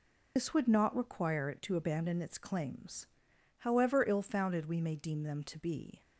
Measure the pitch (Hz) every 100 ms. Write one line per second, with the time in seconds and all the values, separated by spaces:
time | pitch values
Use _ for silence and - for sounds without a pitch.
0 | _ _ _ 262 - 311 247 214 214 247
1 | 247 - 165 156 139 - - 175 160 156
2 | 165 175 170 - - 190 139 - - -
3 | - _ _ _ _ _ 240 240 247 277
4 | - 202 196 202 190 175 156 170 165 156
5 | 160 151 151 147 147 156 170 143 104 -
6 | _